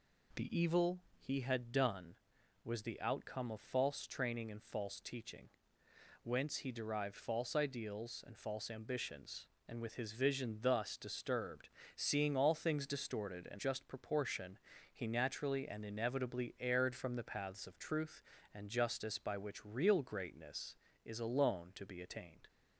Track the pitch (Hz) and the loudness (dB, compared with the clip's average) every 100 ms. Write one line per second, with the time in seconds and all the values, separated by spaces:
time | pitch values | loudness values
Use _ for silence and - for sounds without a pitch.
0 | _ _ _ - - 170 170 170 175 180 | _ _ _ -4 0 2 4 6 4 0
1 | - - - 135 127 127 120 131 127 95 | -10 -14 -2 0 2 0 2 4 4 2
2 | 85 87 _ _ _ _ - 117 113 101 | -10 -18 _ _ _ _ -4 -2 -2 -2
3 | 110 139 - - 123 110 - 131 139 143 | 0 0 -2 -4 -2 -4 0 2 2 0
4 | - - 123 120 113 107 - 113 101 - | -8 -2 0 0 -4 -6 -4 -2 -2 -6
5 | - 120 - - - _ _ _ _ - | -8 -8 -8 -12 -14 _ _ _ _ -20
6 | - - 117 123 147 - 135 117 110 107 | -20 -12 0 2 2 -2 -4 -4 -2 0
7 | 101 - - 113 123 151 147 127 107 104 | -2 -4 -2 0 2 2 2 0 -2 -4
8 | 120 - - 110 110 107 - 110 110 127 | -4 -8 -12 -8 -4 -4 -4 -6 -2 -2
9 | - 71 58 - - _ - 117 113 - | -2 -6 -10 -12 -12 _ -8 -4 -4 -2
10 | 110 110 139 135 127 107 123 123 107 - | -4 4 4 4 -2 2 4 4 2 -6
11 | 104 - - 123 95 80 - - - - | -6 -4 0 2 0 -6 -14 -18 -18 -6
12 | - 147 147 139 143 160 165 147 135 139 | 2 4 4 6 6 6 2 0 0 -4
13 | - 117 101 90 87 101 135 131 - 131 | -2 -2 -2 -4 -6 -2 0 0 -6 -12
14 | - 151 131 - 92 98 - - - - | 0 0 2 -2 -6 -10 -18 -20 -20 -4
15 | 113 117 131 - 143 135 131 104 104 104 | 0 2 2 0 0 0 0 -4 -4 0
16 | 117 127 127 123 120 - 123 123 131 123 | 2 2 0 0 -2 -2 2 4 4 2
17 | 127 123 - 107 98 95 - - - 156 | -2 -2 -2 -4 -4 -6 -12 -10 -2 0
18 | 160 - - - - 107 104 120 117 - | 0 -8 -20 -20 -14 -10 -2 2 2 2
19 | 110 - 104 101 104 - 104 113 185 190 | -4 -2 -2 -2 -4 -6 -8 2 6 6
20 | 131 104 92 73 76 - - - _ _ | 2 -4 -4 -8 -10 -8 -8 -12 _ _
21 | - 113 113 127 135 92 87 - 98 87 | -8 -2 2 6 6 4 -6 -10 -8 -8
22 | 90 110 87 80 - _ _ | -8 -8 -10 -18 -20 _ _